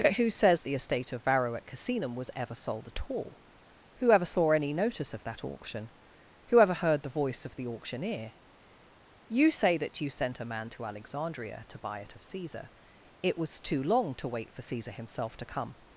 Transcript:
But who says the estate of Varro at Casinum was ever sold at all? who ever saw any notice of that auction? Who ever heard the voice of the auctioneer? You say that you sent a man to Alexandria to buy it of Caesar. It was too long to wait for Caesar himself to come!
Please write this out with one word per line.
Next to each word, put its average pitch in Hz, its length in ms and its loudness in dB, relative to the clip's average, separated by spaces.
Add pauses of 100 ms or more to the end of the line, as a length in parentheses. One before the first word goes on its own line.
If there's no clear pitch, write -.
But 156 120 6
who 233 180 4
says 180 320 8
the 139 100 -2
estate 127 400 -2
of 117 100 -8
Varro 127 300 2
at 110 100 -8
Casinum 151 500 -4
was 123 220 -6
ever 127 180 -6
sold 110 340 -6
at - 220 -6
all? - 300 -6 (560)
who 240 160 6
ever 180 140 8
saw 160 260 4
any 151 200 2
notice 185 400 -2
of - 120 -10
that 113 200 -8
auction? 110 460 -8 (580)
Who 233 120 8
ever 185 140 6
heard 160 280 2
the 139 80 -8
voice 139 340 -2
of - 120 -10
the 127 100 -6
auctioneer? 120 680 -6 (920)
You 269 220 6
say 180 260 4
that - 240 -4
you 147 80 -2
sent 127 300 -2
a 120 60 -8
man 113 260 -6
to 117 160 -8
Alexandria 110 800 -8
to - 140 -14
buy 104 200 -6
it 107 140 -14
of - 80 -12
Caesar. - 480 -8 (540)
It 185 120 2
was 160 220 -2
too 139 240 0
long 151 340 2
to - 120 -6
wait 117 240 -6
for - 100 -10
Caesar 117 300 -6
himself - 460 -6
to - 80 -8
come! 123 320 -8 (200)